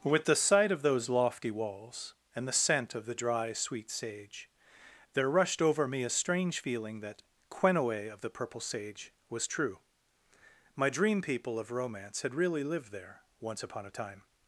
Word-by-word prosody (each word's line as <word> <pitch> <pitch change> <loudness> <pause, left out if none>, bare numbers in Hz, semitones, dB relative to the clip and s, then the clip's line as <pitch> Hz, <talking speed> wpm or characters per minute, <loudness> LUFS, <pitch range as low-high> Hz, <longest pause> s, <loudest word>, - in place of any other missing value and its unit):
With 155 +2 +3
the 155 - +6
sight 200 +4 +7
of 180 -6 0
those 130 -5 +2
lofty 125 -2 +2
walls 110 +2 -7 0.2
and 120 +2 -5
the 130 - -5
scent 140 -8 +4
of 115 -2 -7
the 120 - -5
dry 115 -1 -1
sweet 110 0 -4
sage 105 -2 -8 0.6
there 135 0 +2
rushed 185 +3 +3
over 155 -2 +4
me 130 0 -3
a 120 - -3
strange 180 +4 +1
feeling 110 -4 -5
that 105 0 -11 0.3
"Quenoe 120 - +2
of 105 -2 -15
the - - -5
Purple - - -8
Sage" 105 0 -7 0.2
was - - -2
true. - - -2 1.0
My 135 0 +4
dream 200 +8 +2
people 125 -7 -3
of 110 +2 -8
romance 110 -5 -5
had - - -3
really 165 -2 +1
lived 145 -7 -5
there - - -14 0.2
once 110 -2 -6
upon 100 - -9
a 100 - -15
time. 100 -3 -10
125 Hz, 180 wpm, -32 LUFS, 110-150 Hz, 1.0 s, sight